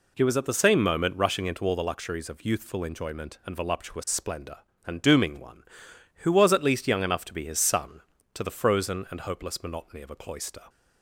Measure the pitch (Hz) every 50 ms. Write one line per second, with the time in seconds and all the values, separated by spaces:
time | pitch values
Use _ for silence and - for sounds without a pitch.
0 | _ _ _ - 135 127 120 139 131 - 120 - - 202 214 156 104 92 82 80
1 | 87 90 92 92 98 92 - - 95 90 85 - 101 92 90 87 85 87 82 -
2 | - - 87 82 80 - - - - 107 110 101 - - - 95 87 80 80 -
3 | 87 80 76 78 78 78 - _ _ - 92 87 85 87 85 - - - - 82
4 | - - - - _ - 85 76 69 - 71 - _ _ _ _ _ - 85 85
5 | - 139 151 135 104 78 71 69 64 64 - - _ _ - - - - - -
6 | - _ _ _ - 165 175 190 208 185 190 180 147 139 131 - - - 110 95
7 | 95 90 90 85 - - 85 82 73 76 80 - - - - 87 71 71 73 78
8 | _ _ _ _ _ _ _ - 104 92 - - - 117 101 98 92 - 92 92
9 | 98 - - 87 - 98 87 _ - 87 - - - 85 85 82 - _ - 78
10 | 71 71 76 _ - - 80 71 - - - - - - _ _ _ _ _ _